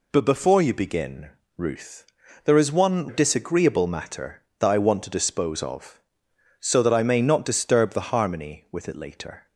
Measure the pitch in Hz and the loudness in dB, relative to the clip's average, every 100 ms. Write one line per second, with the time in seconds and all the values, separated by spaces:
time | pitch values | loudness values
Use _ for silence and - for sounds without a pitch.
0 | _ 143 123 135 185 196 156 107 95 85 | _ 2 2 2 4 4 2 -2 -2 -2
1 | 69 67 71 _ _ - 85 65 - - | -4 -10 -18 _ _ -6 -6 -6 -16 -20
2 | _ _ - - - 151 143 160 190 185 | _ _ -20 -6 4 4 4 2 2 0
3 | 156 - 143 - - 175 170 - 87 80 | -4 0 0 0 0 2 2 2 -2 -4
4 | - - 65 - _ _ 104 104 104 101 | -8 -12 -12 -14 _ _ 2 4 2 0
5 | 98 92 - - 82 78 67 67 - _ | -4 -4 -4 -4 -4 -6 -8 -10 -16 _
6 | _ _ _ _ _ _ - 131 117 113 | _ _ _ _ _ _ 0 2 4 2
7 | 117 120 127 151 143 - - 120 107 104 | 2 2 2 0 0 -6 2 2 2 -2
8 | - - 101 82 73 78 _ 87 - 71 | -2 -2 -2 -4 -10 -14 _ -10 -10 -10
9 | 71 - - - _ | -14 -14 -16 -16 _